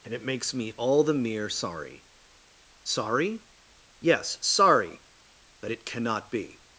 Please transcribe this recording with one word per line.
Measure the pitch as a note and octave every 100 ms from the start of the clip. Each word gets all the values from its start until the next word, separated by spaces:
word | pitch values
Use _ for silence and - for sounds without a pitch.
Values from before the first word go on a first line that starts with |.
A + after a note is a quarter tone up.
And | -
it | A#2
makes | A#2 C3 -
me | C3 A2 A2
all | A#2+ C#3+
the | D#3
mere | D3 A#2 G#2+ G#2
sorry." | - G#2 E2 C#2 - - - - - _ _ - -
"Sorry?" | - - A2 B2 F3+ A3 - - _ - - -
"Yes, | E3 C#3 - -
sorry | - - F#3+ C#3 F2 - - _ _ _ _ -
that | G#2
it | A2+
cannot | - A#2+ A#2 G#2+ -
be." | A#2 F2+ - -